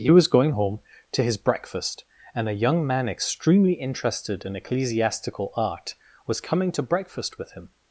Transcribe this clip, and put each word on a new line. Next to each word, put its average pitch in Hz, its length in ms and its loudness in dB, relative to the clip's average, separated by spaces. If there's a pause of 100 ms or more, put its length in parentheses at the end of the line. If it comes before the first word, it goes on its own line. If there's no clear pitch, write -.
He 123 100 4
was 170 180 8
going 135 240 4
home 104 280 -2 (320)
to 131 140 0
his 113 140 0
breakfast, - 680 -4 (280)
and 113 160 -4
a 104 140 -2
young 151 240 2
man 131 220 -2
extremely 180 640 2
interested 123 760 -4
in 98 80 -6
ecclesiastical 113 1000 -2
art 101 400 -4 (320)
was 113 120 -2
coming 180 340 -2
to 139 100 -4
breakfast - 560 -6
with - 140 -12
him. 92 180 -18 (200)